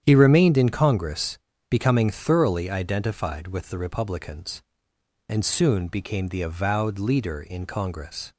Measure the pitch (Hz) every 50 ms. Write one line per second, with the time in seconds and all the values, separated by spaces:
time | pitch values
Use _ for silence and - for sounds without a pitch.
0 | _ - 143 135 139 135 143 165 185 175 151 131 127 120 - - 156 147 123 95
1 | 85 76 76 - - - - _ _ _ _ _ _ _ 123 117 - 131 123 120
2 | 113 107 - - - - 160 170 156 110 90 87 87 92 95 92 92 87 101 101
3 | 98 113 101 - - 82 76 78 82 92 92 90 - - - 87 90 87 - -
4 | 113 101 90 85 - - 76 80 90 - - - _ _ _ _ _ _ _ _
5 | _ _ _ _ _ - 107 107 101 - - - 180 151 110 95 87 85 - 101
6 | 95 - 107 95 92 90 92 92 87 82 82 85 98 98 104 107 110 110 101 98
7 | 101 117 135 139 107 87 76 73 - 92 90 90 90 - - 107 98 92 85 80
8 | 73 - - - - - _